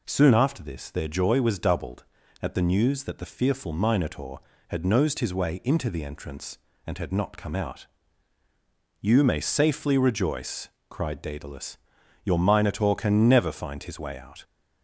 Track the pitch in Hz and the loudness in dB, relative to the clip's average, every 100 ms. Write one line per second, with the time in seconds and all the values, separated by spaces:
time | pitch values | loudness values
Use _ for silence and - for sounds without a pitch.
0 | - - 143 110 135 - 73 65 - 90 | -8 6 6 8 4 -2 -12 -12 -8 -6
1 | 78 82 92 135 120 98 98 87 64 62 | -2 0 2 2 2 0 0 0 -2 -12
2 | _ _ _ _ 90 - 87 95 120 139 | _ _ _ _ -4 0 2 2 2 -2
3 | - - - - 131 127 - 78 110 110 | -8 -10 -12 -2 -2 -2 -4 -2 0 0
4 | 78 - 67 67 _ _ _ 82 90 113 | -2 -6 -12 -14 _ _ _ -4 0 2
5 | 151 - 101 92 85 85 123 156 120 85 | 2 0 -4 -2 -2 -2 -2 -2 -2 -4
6 | 73 73 - 67 - - _ _ - 76 | -6 -8 -10 -12 -14 -18 _ _ -10 -8
7 | 73 95 95 - 80 90 73 - - _ | -4 -2 -4 -8 -6 -4 -4 -10 -20 _
8 | _ _ _ _ _ _ _ _ _ _ | _ _ _ _ _ _ _ _ _ _
9 | 101 123 143 78 - - 156 135 143 135 | 4 4 4 2 -2 2 2 0 0 2
10 | 127 107 87 65 - - - _ _ - | 2 2 -2 -2 -8 -12 -16 _ _ -6
11 | 80 76 78 73 73 69 - - _ _ | -6 -4 -8 -8 -10 -12 -14 -16 _ _
12 | _ _ - 85 92 104 104 - 104 101 | _ _ 0 2 4 4 4 2 0 2
13 | 104 104 113 127 87 - 76 73 - 80 | 2 4 6 6 4 -6 -8 -8 -10 -10
14 | 73 67 65 - - _ _ _ | -10 -10 -14 -20 -20 _ _ _